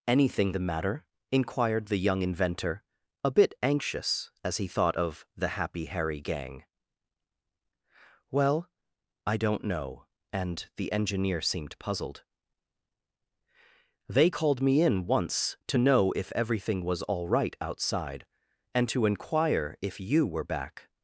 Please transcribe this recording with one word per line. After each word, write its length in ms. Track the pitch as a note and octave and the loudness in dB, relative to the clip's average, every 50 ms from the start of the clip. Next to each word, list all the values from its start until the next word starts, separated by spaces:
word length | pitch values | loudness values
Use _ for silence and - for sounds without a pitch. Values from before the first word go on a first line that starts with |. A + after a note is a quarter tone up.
| _ | _
"Anything 440 | - B2 C#3 C#3+ A#2+ - - G2 G2 | 2 4 4 4 4 4 2 0 2
the 80 | F2+ F#2 | 0 -2
matter?" 460 | F#2 F2+ E2 D#2+ F2 F#2+ A2+ D#3 _ _ _ _ _ _ | -2 -2 -2 0 0 -2 -2 -4 _ _ _ _ _ _
inquired 560 | C3 C3+ B2+ - - C3+ A#2+ A2+ A2 A2 G#2+ | 0 0 0 0 -2 -2 0 0 0 -2 0
the 100 | G2+ G#2+ | 0 -2
young 260 | F#2+ F2+ G2 F#2+ F#2+ F#2 | 2 2 2 2 2 0
inventor, 600 | F#2 F2 E2 F#2+ F2 E2+ - - E2+ D#2+ G2 _ _ _ _ _ _ _ _ - | -2 0 0 0 0 0 -2 -4 -4 -4 -6 _ _ _ _ _ _ _ _ -4
a 80 | C#3 | 2
bit 220 | C3 G#3 G3+ - - _ | 4 4 4 4 2 _
anxious, 680 | - C3+ D3 C#3+ - - - - - - - - - - _ _ - | 0 0 0 0 -2 -4 -6 -6 -4 -4 -4 -4 -6 -14 _ _ -6
as 140 | F#2 - | -6 -4
he 100 | - G2+ | -4 -6
thought 280 | F2+ - - F#2 E2+ - | -4 0 2 2 2 2
of 300 | - F2 E2 D#2 - - _ _ | 0 -2 -2 -4 -8 -18 _ _
the 240 | - F2+ - - G2+ | -4 -4 -4 -2 -4
Happy 260 | F2 D#2+ - E2+ D#2+ | -4 -4 -4 -6 -6
Harry 360 | - - F2+ D#2+ D#2+ D#2 D2 | -4 -4 -2 -2 -2 -4 -4
gang. 440 | D2 - E2 C#2+ C2+ C2 C2+ C2 - _ _ _ _ _ _ _ _ _ _ _ _ _ _ _ _ _ _ _ _ _ _ _ _ _ _ - - - _ _ _ _ | -4 -4 -4 -4 -6 -8 -12 -14 -16 _ _ _ _ _ _ _ _ _ _ _ _ _ _ _ _ _ _ _ _ _ _ _ _ _ _ -20 -20 -20 _ _ _ _
"Well, 380 | B2 C#3+ C#3 C#3 D3 E3 F3+ _ _ _ _ _ _ _ _ _ _ _ _ | 0 2 4 4 2 0 -2 _ _ _ _ _ _ _ _ _ _ _ _
I 100 | G#2 A2 | -2 0
don't 260 | G#2 A2 G#2+ G#2+ - - | 2 2 0 0 0 0
know," 440 | G#2 F2+ D#2 C#2+ C2+ B1+ C2 - _ _ _ _ _ | -2 -2 -2 -2 -6 -8 -12 -18 _ _ _ _ _
and 380 | - G2 F#2 F2+ F2 - - - _ | -4 -4 -2 -2 -4 -6 -8 -12 _
the 140 | - G2+ - | -6 -4 -2
engineer 500 | F#2 G#2+ G#2+ G2 G2+ F#2+ F#2+ G2 F2+ D#2+ | 0 0 0 0 0 0 0 0 0 0
seemed 360 | - - - F2+ D2+ C#2+ - _ | -2 -2 -4 -4 -6 -8 -12 _
puzzled. 440 | - G#2 G2+ - D#2+ C2+ C#2+ - _ _ _ _ _ _ _ _ _ _ _ _ _ _ _ _ _ _ _ _ _ _ _ _ _ _ _ _ _ _ _ _ _ _ _ _ _ | -6 -6 -4 -4 -4 -8 -8 -12 _ _ _ _ _ _ _ _ _ _ _ _ _ _ _ _ _ _ _ _ _ _ _ _ _ _ _ _ _ _ _ _ _ _ _ _ _
"They 240 | - G2 B2+ D#3 F3+ | -2 4 4 4 4
called 320 | - - D#3+ D3+ C#3 B2 | 4 2 2 2 2 4
me 220 | C3 C3+ C3+ D3 | 4 4 4 6
in 240 | E3+ D#3 G#2+ F#2 F2+ | 4 4 4 2 2
once 500 | F#2+ C3 A#2+ F2+ - - - - - - _ _ | 0 0 0 0 -2 -4 -4 -4 -6 -8 _ _
to 120 | - - | -2 0
know 340 | B2 B2 C3+ C3+ A#2 G2 F#2+ | 4 4 6 6 6 4 4
if 200 | - - F#2+ - | 2 0 -4 -4
everything 500 | - A2 A#2 G#2+ A#2 G2+ - - G2+ F#2 | -4 -4 -2 0 -2 -2 0 -2 -2 0
was 180 | F2 F2 F2+ E2+ | 0 -2 -2 -2
all 260 | - - F#2 F2 F2 F2 | -2 -4 -4 -4 0 0
right 280 | G#2+ C3+ B2 F2 - _ | 0 0 0 -2 -4 _
outside, 680 | D#2+ D#2+ D#2+ - - - A2+ F#2 D#2+ C#2 C#2 C#2+ - _ _ _ _ _ _ _ _ _ _ | -6 -6 -4 -4 -4 -4 -2 -4 -4 -4 -8 -10 -12 _ _ _ _ _ _ _ _ _ _
and 140 | B2 B2 A#2 | 0 0 2
to 180 | - C3+ A2 | 2 2 4
inquire 680 | G#2 G#2 - - - - D#3 E3 D#3+ A#2 E2 D2 D2+ - _ | 4 2 0 -2 -2 0 0 2 2 2 0 0 -4 -6 _
if 200 | - G2 - - | -8 -8 -6 -8
you 260 | F#2 G2+ C3+ E3 D3 | -4 0 2 2 2
were 180 | F#2 D#2 D#2+ D2 | 2 0 -4 -4
back. 440 | - D#2+ C#2+ C2+ D2 _ - - _ _ _ | -2 -4 -4 -6 -8 _ -20 -20 _ _ _